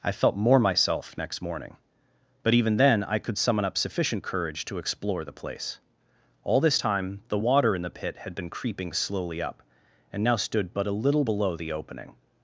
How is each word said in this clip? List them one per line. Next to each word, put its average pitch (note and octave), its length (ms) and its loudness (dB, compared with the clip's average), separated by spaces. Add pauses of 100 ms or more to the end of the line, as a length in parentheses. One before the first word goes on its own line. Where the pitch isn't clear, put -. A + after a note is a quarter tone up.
I F#2 80 0
felt - 240 2
more A#2 240 6
myself F2+ 580 0
next E2 240 -6
morning; D#2+ 360 -8 (680)
but A2 100 4
even A2+ 240 4
then, A#2+ 260 6
I G#2+ 160 0
could - 180 -4
summon G#2+ 280 2
up F#2 120 -2
sufficient - 460 -2
courage E2 420 -4
to G2 120 -6
explore F2+ 460 -4
the D2 80 -8
place. - 480 -10 (640)
All A2 160 2
this D3+ 200 2
time, G2 500 -2
the G#2 100 -2
water A#2 380 2
in F2+ 80 -2
the F2 80 -4
Pit - 280 -8
had - 160 -10
been F2 140 -6
creeping F#2 440 -6
slowly F2 500 -4
up, - 200 -6 (500)
and G2+ 100 -2
now A#2 140 4
stood G2+ 360 -2
but G2 140 -2
a G2+ 60 -2
little C#3 320 2
below G#2 340 0
the D#2+ 160 -6
opening. C2 440 -8 (300)